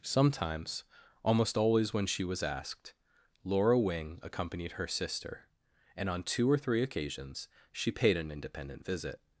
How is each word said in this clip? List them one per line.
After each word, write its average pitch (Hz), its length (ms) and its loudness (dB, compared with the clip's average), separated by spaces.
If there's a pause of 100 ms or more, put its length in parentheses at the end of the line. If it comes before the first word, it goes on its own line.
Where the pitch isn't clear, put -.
Sometimes 82 800 2 (400)
(almost 113 320 4
always 113 380 4
when 101 140 0
she - 160 -2
was 90 180 -2
asked) - 540 -6 (480)
Laura 98 340 4
Wing 82 460 0
accompanied 85 500 -6
her 90 140 -4
sister - 580 -6 (500)
and 98 140 -4
on 90 140 -2
two - 260 0
or 143 80 4
three 120 240 0
occasions 73 680 -6 (240)
she - 200 -2
paid 104 260 4
an 80 140 -4
independent 73 520 -10
visit. 73 380 -6 (180)